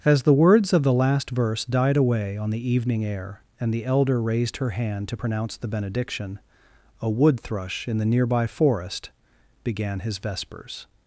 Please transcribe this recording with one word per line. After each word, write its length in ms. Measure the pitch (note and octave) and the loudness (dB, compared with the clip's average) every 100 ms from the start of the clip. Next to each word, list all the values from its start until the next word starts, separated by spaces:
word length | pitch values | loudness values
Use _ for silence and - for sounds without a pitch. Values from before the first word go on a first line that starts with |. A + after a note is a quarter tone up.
As 200 | D3+ D3 | 4 4
the 100 | D3+ | 6
words 400 | C#3 E3+ A3 G3 | 6 8 6 6
of 100 | F3 | 2
the 100 | C3+ | 4
last 360 | B2+ C3 C#3 - | 4 2 0 -2
verse 360 | B2+ A2+ A2 | -2 -2 -2
died 320 | - B2+ C3+ C#3+ | -2 0 2 2
away 400 | B2+ A#2 G2+ G#2 | 2 2 -2 -4
on 140 | G#2+ | -4
the 180 | A2+ B2 | -2 0
evening 360 | B2 A#2 A2 | 0 0 -2
air 360 | G#2+ G2+ F#2+ G#2 _ _ | -2 -6 -8 -14 _ _
and 140 | A#2 | -4
the 120 | A2+ | -2
elder 360 | A#2+ C3+ C3+ B2 | 0 0 2 0
raised 360 | A2+ A#2 A#2+ - | 0 0 -2 -4
her 140 | B2+ | -4
hand 360 | G2+ A2+ G2+ G2+ | -4 -4 -4 -6
to 80 | |
pronounce 420 | A#2 A2+ A2 A2 - | -6 -4 -4 -6 -8
the 120 | G#2+ | -6
benediction, 720 | G#2+ G2+ A#2+ B2 - G2+ G2+ _ _ _ _ _ _ | -4 -4 -6 -6 -8 -8 -10 _ _ _ _ _ _
a 80 | A2+ | -4
wood 320 | A2 D#3 B2+ | 2 2 2
thrush 480 | - G#2 F#2 - - | -4 -6 -6 -8 -4
in 100 | A2 | 0
the 60 | |
nearby 420 | A2 A#2+ A#2+ A#2+ A#2 | 2 2 2 0 0
forest 640 | - D3+ G2+ F#2 - - _ _ _ _ _ | 2 2 2 -6 -12 -14 _ _ _ _ _
began 360 | A#2+ G#2+ G2+ G2 | -6 -4 -4 -4
his 180 | A2 G2+ | -6 -6
vespers. 680 | A2 F#2 - F2+ - - - _ | -8 -8 -10 -14 -14 -16 -18 _